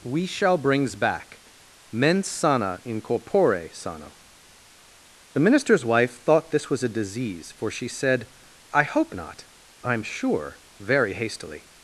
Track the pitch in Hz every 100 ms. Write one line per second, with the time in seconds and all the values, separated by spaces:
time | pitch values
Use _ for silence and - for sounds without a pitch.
0 | 123 151 180 - 196 180 139 135 131 107
1 | 113 85 - - - - - - - 110
2 | 143 190 185 - 160 131 98 92 123 107
3 | - 117 - 202 160 92 80 - 95 80
4 | - - - - - - - - - -
5 | - - - 135 175 285 - - 117 117
6 | 123 - - 156 - 151 - 135 123 107
7 | 101 107 123 87 - - 110 - 123 -
8 | 135 127 120 - - - - 151 147 302
9 | 320 92 80 - - - - - 123 117
10 | 104 - 262 139 71 - - - 101 139
11 | 107 92 110 - 80 76 - -